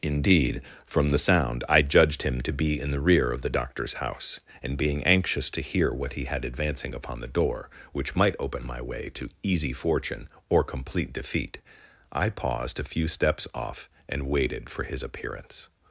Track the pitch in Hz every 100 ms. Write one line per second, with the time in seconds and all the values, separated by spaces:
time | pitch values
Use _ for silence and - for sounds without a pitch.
0 | 78 73 73 90 64 55 - - - 76
1 | 73 71 - 90 60 60 - 78 73 82
2 | 80 73 76 64 64 67 78 76 71 71
3 | 78 87 62 64 71 64 60 - 57 -
4 | 62 - - - - - 65 67 73 73
5 | - 92 90 - - - 73 87 64 58
6 | 69 - 69 69 64 64 76 71 65 58
7 | - 57 60 78 76 55 - - - 71
8 | 69 - 101 - 69 62 62 60 60 58
9 | - - 58 - 98 87 73 62 85 76
10 | - 53 - - _ 82 73 67 65 90
11 | 82 - - 78 - - - - - _
12 | _ 69 101 - 67 58 62 - 69 85
13 | 80 - 78 76 - - 55 - - _
14 | - 69 69 71 64 58 57 - - -
15 | 58 - 58 50 - - - _ _